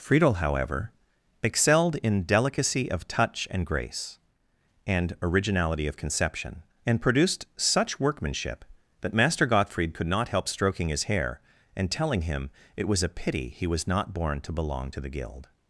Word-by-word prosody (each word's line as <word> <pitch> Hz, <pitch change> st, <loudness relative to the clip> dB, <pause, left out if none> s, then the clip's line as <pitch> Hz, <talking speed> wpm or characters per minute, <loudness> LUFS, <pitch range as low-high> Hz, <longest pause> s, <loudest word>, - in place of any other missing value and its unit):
Friedel 140 Hz, -, +5 dB
however 70 Hz, -4 st, -2 dB, 0.5 s
excelled 160 Hz, +1 st, +5 dB
in 105 Hz, -6 st, +1 dB
delicacy 130 Hz, -, +2 dB
of 90 Hz, -1 st, -5 dB
touch -, -, 0 dB
and 90 Hz, -2 st, -2 dB
grace 70 Hz, -7 st, -5 dB, 0.7 s
and 90 Hz, -3 st, 0 dB
originality 90 Hz, -5 st, +1 dB
of 75 Hz, -, -7 dB
conception, -, -, -3 dB, 0.2 s
and 115 Hz, -1 st, +2 dB
produced 160 Hz, +9 st, +3 dB
such 225 Hz, -, +3 dB
workmanship 135 Hz, -, -2 dB, 0.4 s
that -, -, -5 dB
Master 155 Hz, +8 st, +5 dB
Gottfried 100 Hz, -8 st, +1 dB
could -, -, -4 dB
not 105 Hz, +8 st, 0 dB
help 95 Hz, -2 st, -1 dB
stroking 95 Hz, -4 st, 0 dB
his 75 Hz, -, 0 dB
hair -, -, -2 dB, 0.3 s
and 95 Hz, -2 st, -2 dB
telling 150 Hz, -, 0 dB
him 70 Hz, -4 st, -5 dB, 0.3 s
it -, -, -3 dB
was 100 Hz, -4 st, +3 dB
a 90 Hz, -, +1 dB
pity 65 Hz, -5 st, -4 dB
he 90 Hz, -, -6 dB
was 85 Hz, -1 st, -2 dB
not -, -, -1 dB
born 80 Hz, -4 st, -3 dB
to -, -, -9 dB
belong 70 Hz, -5 st, -5 dB
to 70 Hz, -, -9 dB
the 70 Hz, 0 st, -9 dB
guild. -, -, -10 dB
90 Hz, 160 wpm, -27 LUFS, 80-120 Hz, 0.7 s, Friedel